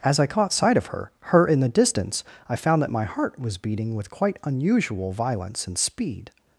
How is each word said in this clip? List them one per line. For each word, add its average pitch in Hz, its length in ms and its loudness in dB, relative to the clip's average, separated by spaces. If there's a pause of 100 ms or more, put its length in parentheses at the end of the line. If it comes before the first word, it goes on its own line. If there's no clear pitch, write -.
As 143 160 2
I 147 60 4
caught 208 280 0
sight 233 240 4
of 117 100 0
her - 240 -10 (140)
her 175 220 6
in 151 140 4
the 131 80 2
distance 110 560 0 (240)
I 120 80 -2
found 160 260 2
that 131 80 -2
my 113 140 0
heart - 340 -4
was 110 200 -6
beating 110 360 -4
with 104 160 -6
quite 202 340 -2
unusual 135 680 0
violence 104 560 -4
and 90 100 -6
speed. - 540 -6 (260)